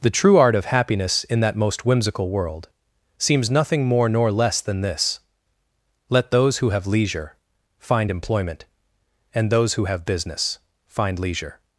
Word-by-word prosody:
The 120 - +3
true 190 - +6
art 120 -8 +7
of 100 -3 -1
happiness 110 -7 +1
in 115 -1 -1
that 110 -2 +1
most 105 0 -2
whimsical 105 -6 0
world, 85 -5 -5 0.5
seems 130 -6 +2
nothing 150 0 +1
more 120 -2 +2
nor 115 0 +2
less 115 +2 +1
than 100 -2 -5
this 100 -6 -1 0.9
Let 125 0 +2
those 125 +1 +3
who 125 -3 0
have 100 -2 -3
leisure, 100 -7 -2 0.4
find 110 -4 -1
employment, 90 -3 -4 0.7
and 110 -1 0
those 115 -2 +3
who 110 - -2
have 95 -3 -5
business, 90 -4 -3 0.3
find 95 -3 -3
leisure." 90 -2 -6
110 Hz, 160 wpm, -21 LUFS, 95-120 Hz, 0.9 s, art